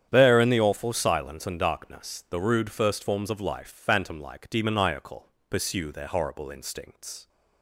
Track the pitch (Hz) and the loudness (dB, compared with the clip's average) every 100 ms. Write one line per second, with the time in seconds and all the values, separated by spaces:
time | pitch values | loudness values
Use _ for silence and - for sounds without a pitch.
0 | _ 120 135 120 117 120 107 98 117 117 | _ 8 8 8 6 6 4 2 -2 -2
1 | - 80 67 78 101 85 87 73 - - | 0 0 -2 -8 -8 -2 -2 -2 -10 -16
2 | - - _ 87 101 117 107 - 107 98 | -14 -14 _ -4 0 0 -2 0 0 0
3 | - 101 104 104 92 65 - - - 104 | -4 -2 -2 -4 -4 -6 -10 -8 0 0
4 | 87 80 69 67 - 113 107 107 95 71 | 0 -10 -12 -16 -6 -2 0 2 0 0
5 | - - _ _ _ 98 - 98 76 73 | -10 -18 _ _ _ -4 -2 -4 -6 -8
6 | 73 90 76 69 69 69 - - - _ | -4 -2 -2 -6 -10 -10 -12 -12 -14 _
7 | - - - _ _ _ | -16 -16 -18 _ _ _